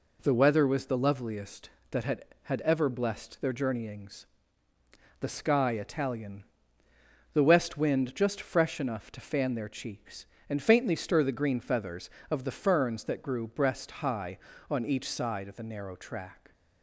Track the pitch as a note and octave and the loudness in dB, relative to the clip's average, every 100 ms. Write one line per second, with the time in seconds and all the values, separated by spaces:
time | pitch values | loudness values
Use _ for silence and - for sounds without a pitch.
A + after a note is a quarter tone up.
0 | _ _ D3 A#2+ C#3+ D3+ C#3 C3+ - C3 | _ _ 0 6 6 6 4 2 0 2
1 | C3+ C3 A#2 G#2 G2+ - - _ _ B2+ | 2 0 -4 -6 -8 -14 -18 _ _ -4
2 | A2+ A#2+ - - - C3 - D#3+ C#3+ B2 | -2 -6 -8 -20 -4 -2 2 2 0 0
3 | A#2+ G#2+ - - C3+ B2 C3+ B2 A2+ G#2 | -2 -4 -10 -4 -4 0 -2 -2 -6 -10
4 | G2 - - _ _ _ _ _ _ _ | -14 -16 -20 _ _ _ _ _ _ _
5 | - _ C3+ - - C#3+ B2+ A2+ G2+ - | -20 _ -6 -4 2 2 2 0 -4 -4
6 | C3+ A#2 G#2 G2 - _ _ _ _ _ | -4 -4 -8 -12 -16 _ _ _ _ _
7 | _ _ _ D#3 C#3+ E3+ - D3 D3+ C3+ | _ _ _ 2 6 6 4 0 2 2
8 | B2+ - G3+ G3+ - F3 D#3+ - C3 A2 | 0 0 0 0 0 2 2 0 -4 -4
9 | - - - C#3+ C3 A#2 G#2+ - A#2 G2+ | -10 -18 -4 0 0 -2 -6 -8 -10 -12
10 | - - - _ - C#3+ - A#3 A#3+ E3 | -14 -18 -18 _ -6 -2 6 6 6 -2
11 | - E3 C3+ B2+ C#3+ B2 - B2 G2 F2 | 2 2 2 0 -2 -2 0 -2 -2 -10
12 | - - - C#3 C3 - G3 E3+ B2+ A2+ | -12 -18 -6 -4 -4 -2 2 4 2 -2
13 | - A#2 D3 B2 A2+ - C#3 B2+ - - | -4 -4 -4 -4 -4 2 2 2 -12 -4
14 | C#3+ A2+ F2+ F#2 - - - C#3 A#2 C3 | -2 -2 -4 -8 -16 -20 -4 -2 0 -2
15 | - - A#2+ G#2 G2 G2 A2+ G#2+ G2 F#2 | -2 -4 -2 -4 -6 -10 -8 -8 -8 -10
16 | - A2 F#2 - - _ _ _ | -8 -8 -8 -14 -20 _ _ _